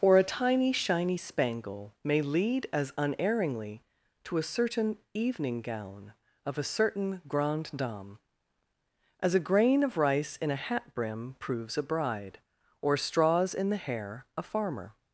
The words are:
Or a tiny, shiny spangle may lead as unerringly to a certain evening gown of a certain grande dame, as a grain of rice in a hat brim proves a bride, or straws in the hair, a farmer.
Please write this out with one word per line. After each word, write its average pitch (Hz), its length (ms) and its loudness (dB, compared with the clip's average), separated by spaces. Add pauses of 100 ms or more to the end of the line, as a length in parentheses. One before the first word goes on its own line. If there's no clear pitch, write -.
Or 190 160 8
a 190 60 8
tiny, 254 480 2
shiny 180 460 0
spangle 110 760 -4 (120)
may 151 160 2
lead 190 500 0
as 143 240 -2
unerringly 143 840 -2 (420)
to 175 140 -2
a 156 60 0
certain 226 520 -2 (180)
evening 165 460 -2
gown 104 540 -8 (320)
of 143 120 -4
a 147 60 -4
certain 196 640 -2
grande 147 480 -2
dame, 104 420 -8 (1040)
as 180 120 2
a 170 120 4
grain 240 380 6
of 254 140 -2
rice 147 400 2
in 156 120 0
a 139 60 0
hat - 380 -6
brim 113 440 -6
proves 117 380 -4
a 151 60 0
bride, 120 580 -4 (400)
or 143 160 4
straws 165 580 2
in 196 140 -2
the 208 80 0
hair, 113 500 -6 (120)
a 175 40 -6
farmer. 139 520 -4 (200)